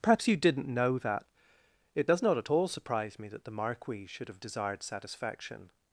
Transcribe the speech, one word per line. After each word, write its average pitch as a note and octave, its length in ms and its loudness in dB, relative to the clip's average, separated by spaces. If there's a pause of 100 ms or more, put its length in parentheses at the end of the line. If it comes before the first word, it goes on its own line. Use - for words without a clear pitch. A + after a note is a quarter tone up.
Perhaps A3 260 6
you A3+ 80 6
didn't C#3 320 4
know B2+ 320 2
that. G#2 260 -2 (680)
It D3 140 0
does F3 160 4
not F#3+ 160 4
at A2+ 140 -2
all E3+ 160 4
surprise G#2+ 520 -4
me G#2+ 100 -10
that A2 160 -12
the B2 60 -8
Marquis G#2+ 560 -6
should - 200 -10
have F#2 120 -14
desired G2+ 440 -4
satisfaction." G2+ 880 -8 (220)